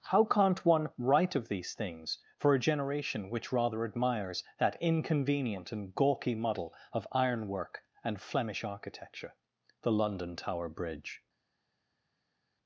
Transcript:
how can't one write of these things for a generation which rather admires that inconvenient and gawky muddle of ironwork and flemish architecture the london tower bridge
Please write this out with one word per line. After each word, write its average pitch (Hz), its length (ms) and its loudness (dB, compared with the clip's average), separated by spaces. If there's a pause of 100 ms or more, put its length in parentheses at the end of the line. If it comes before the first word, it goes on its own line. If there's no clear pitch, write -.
how 208 180 4
can't 196 420 2
one 156 320 4
write 143 380 4
of 123 140 0
these 92 240 -4
things 82 460 -6 (180)
for 143 160 4
a 135 60 4
generation 139 720 -2
which 113 220 -4
rather 117 340 0
admires 110 580 -2 (140)
that 110 240 2
inconvenient 143 880 0
and 101 220 -6
gawky 139 420 2
muddle 110 380 -2 (200)
of 113 180 -2
ironwork 113 720 -2 (200)
and 107 160 -4
flemish 117 440 -4
architecture - 720 -10 (460)
the 120 100 2
london 101 440 2
tower 85 340 -4
bridge 80 540 -6 (1400)